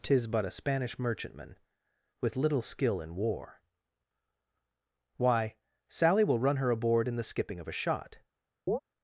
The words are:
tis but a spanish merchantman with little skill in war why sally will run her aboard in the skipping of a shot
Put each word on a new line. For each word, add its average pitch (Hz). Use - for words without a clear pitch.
tis 127
but 110
a 90
spanish 135
merchantman 113
with 123
little 147
skill 110
in 80
war 104
why 117
sally 185
will 139
run 139
her 131
aboard 117
in 120
the 117
skipping 101
of 82
a 78
shot -